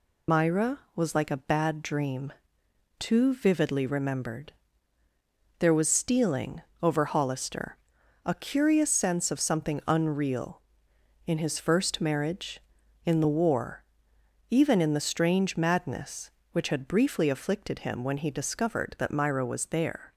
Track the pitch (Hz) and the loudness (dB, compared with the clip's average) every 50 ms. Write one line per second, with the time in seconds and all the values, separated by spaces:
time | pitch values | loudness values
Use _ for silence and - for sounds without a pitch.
0 | _ _ _ _ _ - 160 156 160 165 170 196 220 247 285 - _ _ _ - | _ _ _ _ _ 2 2 4 4 2 2 0 0 -2 -2 -6 _ _ _ -4
1 | 165 156 - 156 151 - 147 135 _ - 156 151 156 160 156 156 151 - 151 147 | -2 0 0 -2 0 0 -4 -8 _ -2 0 0 0 -2 -2 -4 -6 -4 -2 -2
2 | 147 139 131 131 139 151 - _ _ _ _ _ _ _ _ _ _ _ _ _ | -2 -2 -4 -6 -8 -10 -12 _ _ _ _ _ _ _ _ _ _ _ _ _
3 | - - 226 233 254 269 254 254 - 196 185 151 156 - 143 139 135 123 139 143 | -2 2 2 4 4 2 0 2 2 2 4 4 0 0 0 -2 0 0 -2 -2
4 | 139 139 135 131 123 123 113 123 151 - _ _ _ _ _ _ _ _ _ _ | -2 -2 -2 -4 -6 -8 -10 -10 -14 -18 _ _ _ _ _ _ _ _ _ _
5 | _ _ _ _ _ _ _ _ _ _ _ _ 180 170 160 156 160 - - - | _ _ _ _ _ _ _ _ _ _ _ _ 4 4 6 4 4 2 0 0
6 | - - 247 254 247 185 139 131 117 - 147 165 - _ _ _ - 165 139 156 | 0 2 2 4 4 2 2 -2 -4 -6 -10 -14 -16 _ _ _ 0 2 2 2
7 | 147 - - 160 143 127 131 127 - - - - - - - _ _ _ _ _ | 0 2 2 0 2 2 -2 -4 -6 -8 -6 -8 -8 -8 -12 _ _ _ _ _
8 | _ _ _ _ _ - 175 _ - - - 277 294 311 311 302 302 294 - - | _ _ _ _ _ -6 -4 _ -6 -4 0 2 4 4 4 4 4 2 0 0
9 | - 185 175 175 - - 156 139 - - 165 160 151 165 151 139 - - 156 160 | 0 0 0 0 -2 -2 -4 -4 -2 -2 -2 -2 -2 -4 -6 -4 0 0 2 2
10 | 160 156 147 143 147 135 127 120 - - 175 _ _ _ _ _ _ _ _ _ | 2 0 0 0 -2 0 -2 -2 -4 -8 -12 _ _ _ _ _ _ _ _ _
11 | _ _ _ _ _ - 165 156 165 151 - - - - 160 180 196 - - - | _ _ _ _ _ -2 -2 0 0 -2 -4 -2 0 2 2 2 2 -2 -4 -2
12 | 170 156 151 147 147 156 175 - - - - - _ _ _ _ _ _ _ _ | -2 0 0 0 -2 -2 -4 -6 -10 -14 -14 -16 _ _ _ _ _ _ _ _
13 | _ 170 165 160 156 151 147 156 175 170 139 117 120 123 - - _ _ _ _ | _ 0 2 4 4 2 2 4 2 2 2 2 -2 -6 -12 -18 _ _ _ _
14 | _ _ _ _ _ _ _ _ _ _ 233 262 294 294 240 185 165 151 147 147 | _ _ _ _ _ _ _ _ _ _ 4 4 6 6 4 4 4 2 0 -2
15 | - - - - 170 170 180 190 190 185 - 165 160 165 175 180 - 139 117 - | -2 -4 -2 0 2 2 2 2 0 -2 -2 -2 0 2 0 0 -2 -6 -8 -8
16 | 143 - - - - - _ _ _ _ _ 170 160 - 165 131 131 _ 175 208 | -10 -12 -14 -16 -16 -18 _ _ _ _ _ -4 -2 -2 -4 -4 -4 _ 2 2
17 | 262 285 - - 170 143 135 - - - 196 - _ - - - - 127 110 117 | 2 2 2 0 0 0 0 -2 -2 -4 -4 -4 _ -10 -8 -6 -6 -6 -6 -4
18 | 123 135 135 143 160 151 131 151 135 - - - 226 226 - - - - - - | -4 -4 -4 -4 -4 -6 -6 -4 -6 -6 -4 -4 -4 -2 -2 -4 -6 -6 -4 -6
19 | 127 - - 147 147 147 139 135 127 120 120 123 - _ - 160 165 127 - - | -4 -2 -2 -2 0 0 0 -2 -2 -4 -4 -6 -6 _ -2 -2 -2 -2 -4 -8
20 | - - _ | -16 -18 _